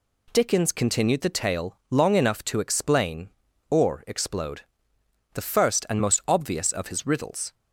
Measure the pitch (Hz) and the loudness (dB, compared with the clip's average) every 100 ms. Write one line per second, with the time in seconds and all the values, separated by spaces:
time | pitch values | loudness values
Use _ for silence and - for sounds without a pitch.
0 | _ _ _ - 233 185 170 - 120 - | _ _ _ 0 2 2 2 0 0 2
1 | 110 143 180 - 107 85 90 _ _ 127 | 0 0 -2 -2 -2 -2 -4 _ _ 2
2 | 170 202 120 107 - 110 - - - 143 | 4 4 2 0 -4 -4 -2 -2 2 2
3 | 90 80 95 _ _ _ _ 156 110 67 | 0 -4 -12 _ _ _ _ 2 2 0
4 | - - - 95 76 73 _ _ _ _ | -10 -8 -6 -4 -6 -8 _ _ _ _
5 | _ _ _ - - 214 147 - - 107 | _ _ _ -10 -2 2 2 0 -2 0
6 | 104 - - 175 143 80 - - - 87 | 2 0 2 0 0 -2 -2 -4 -6 -6
7 | - 151 - - - _ _ | -2 -4 -4 -10 -12 _ _